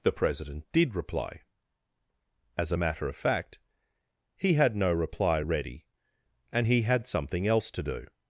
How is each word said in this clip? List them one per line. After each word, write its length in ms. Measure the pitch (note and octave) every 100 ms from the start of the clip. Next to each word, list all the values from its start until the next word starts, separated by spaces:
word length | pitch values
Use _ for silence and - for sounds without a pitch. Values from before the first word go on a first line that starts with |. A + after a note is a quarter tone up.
The 80 | G#2
President 540 | - E2+ C#2+ C#2+ D2 -
did 240 | E3 D#3
reply. 460 | F#2+ D#2 D#2 G1+ - _ _ _ _ _ _ _ _ _ _ _ -
As 140 | E2
a 60 | E2+
matter 320 | E2+ D#2 C#2+
of 80 | -
fact, 440 | C#3 G#2+ - - _ _ _ _ _ _ _ _
he 180 | F#3+
had 220 | D3+ C3+ G#2
no 160 | F#2+
reply 480 | E2+ D#2+ - F#2 D#2+
ready, 460 | D#2 D#2+ B1+ B1+ _ _ _ _ _ _ _
and 160 | B2 A#2
he 160 | B2
had 260 | A2 B2+ -
something 400 | E2 C#2+ F2+ G2+
else 220 | A2+ -
to 120 | -
do. 240 | C#2+ B1 - _